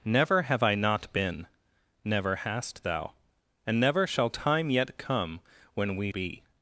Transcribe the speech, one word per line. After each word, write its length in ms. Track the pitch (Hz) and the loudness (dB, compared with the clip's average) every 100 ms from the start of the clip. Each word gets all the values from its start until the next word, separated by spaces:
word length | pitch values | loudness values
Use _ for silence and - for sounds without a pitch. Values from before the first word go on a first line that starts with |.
'Never 400 | 110 120 156 190 | 2 2 4 2
have 200 | 143 127 | 2 2
I 120 | 113 | 4
not 360 | 104 104 107 - | 4 2 0 -2
been, 340 | - 95 78 85 _ _ _ _ _ | -2 -2 -4 -12 _ _ _ _ _
never 340 | 107 107 95 95 | -2 0 0 -2
hast 460 | 107 110 - - | -2 -4 -6 -8
thou, 300 | 87 80 78 _ _ _ _ _ | -4 -4 -6 _ _ _ _ _
and 140 | - 113 | -2 2
never 280 | 131 165 185 | 4 2 0
shall 220 | - 117 | 0 -2
time 400 | - 147 156 160 | 0 0 0 2
yet 280 | 127 127 - | 0 0 -6
come 440 | - 127 85 80 _ - - | -4 -2 -2 -8 _ -20 -10
when 220 | - 101 | -4 -2
we 160 | 95 101 | -2 -4
be. 340 | 95 90 - _ _ | -4 -6 -10 _ _